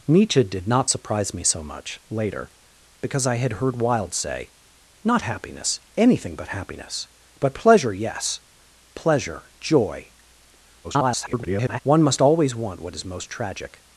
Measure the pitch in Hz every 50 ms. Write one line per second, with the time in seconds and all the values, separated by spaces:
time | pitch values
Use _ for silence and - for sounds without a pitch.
0 | _ - 151 190 214 214 - 139 117 95 95 95 87 110 120 131 123 - - -
1 | - - 110 107 101 - - 92 85 - - 82 78 76 76 73 - - - -
2 | _ _ 110 110 110 98 - - - - _ _ _ _ _ _ _ _ _ _
3 | - 123 - 139 127 131 120 120 127 127 107 92 127 131 120 120 117 120 123 113
4 | 95 87 - - - 73 65 64 62 - _ _ _ _ _ _ _ _ _ _
5 | - 220 247 - - 107 107 95 - - 69 69 - - - - _ _ _ -
6 | 220 254 196 - - 90 80 - - - - 95 87 - 78 76 - - - -
7 | - _ _ _ _ _ _ _ - 135 135 - - 226 226 202 139 113 98 92
8 | 110 107 - - - - - - _ _ _ _ _ _ _ _ _ _ _ -
9 | - 165 156 131 92 85 78 - - - _ _ - - 160 139 107 85 71 69
10 | - - _ _ _ _ _ _ _ _ _ _ _ _ _ _ _ 87 - 139
11 | 135 127 117 - - - - 117 117 - 98 101 123 123 - 113 _ 131 151 160
12 | 160 139 - - 135 139 160 170 156 131 123 113 117 104 87 78 80 87 82 82
13 | - 92 90 90 - - - - 120 98 87 - - - - _ _ _ _